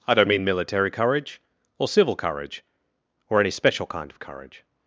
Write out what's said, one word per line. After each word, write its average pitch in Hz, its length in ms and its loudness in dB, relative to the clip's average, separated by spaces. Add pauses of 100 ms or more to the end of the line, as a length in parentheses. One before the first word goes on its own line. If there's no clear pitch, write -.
I 120 80 4
don't 104 140 6
mean 101 180 2
military 95 460 0
courage, 131 500 -4 (360)
or 139 120 -2
civil 151 260 4
courage, 73 480 -6 (680)
or 107 100 4
any 98 100 4
special - 380 0
kind 78 240 -10
of - 80 -20
courage. 67 440 -16 (220)